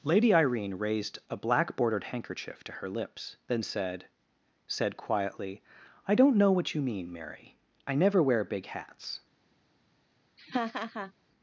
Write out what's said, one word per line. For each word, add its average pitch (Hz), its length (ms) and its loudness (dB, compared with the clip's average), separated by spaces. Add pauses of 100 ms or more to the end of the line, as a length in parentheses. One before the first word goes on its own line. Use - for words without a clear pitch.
Lady 196 300 4
Irene 123 420 4
raised 107 440 -2 (100)
a 120 80 -4
black 123 380 0
bordered 110 300 0
handkerchief - 580 -10
to - 80 -12
her - 180 -8
lips, - 460 -8 (100)
then 117 160 0
said 92 460 -6 (580)
said 104 320 -4
quietly: 101 640 -4 (460)
"I 202 80 4
don't 254 220 6
know 202 140 6
what 180 220 0
you 151 80 0
mean, 98 320 -4
Mary. - 420 -14 (300)
I 139 80 -4
never 180 300 4
wear 120 200 2
big 95 220 -4
hats." - 540 -12 (2250)